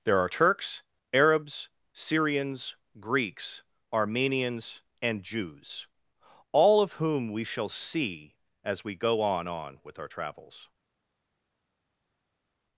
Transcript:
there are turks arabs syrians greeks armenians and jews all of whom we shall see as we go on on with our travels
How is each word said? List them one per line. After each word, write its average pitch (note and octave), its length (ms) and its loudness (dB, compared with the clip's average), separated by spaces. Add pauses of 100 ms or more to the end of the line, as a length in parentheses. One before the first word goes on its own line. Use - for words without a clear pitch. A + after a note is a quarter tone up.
there G2+ 140 6
are F2+ 120 4
turks - 580 2 (320)
arabs D3+ 560 4 (240)
syrians C#3+ 800 -2 (240)
greeks A2 640 -4 (300)
armenians A#2+ 880 0 (200)
and A2+ 200 -2
jews F2+ 680 -8 (640)
all G#3 300 6
of F#3+ 120 -2
whom D3 380 -2
we A2 140 -4
shall G#2+ 240 -4
see F2+ 680 -4 (260)
as G2+ 220 -6
we G2+ 120 -6
go A2+ 260 0
on F2+ 260 0
on D2+ 360 -8
with - 140 -16
our D2 120 -10
travels - 640 -12 (2000)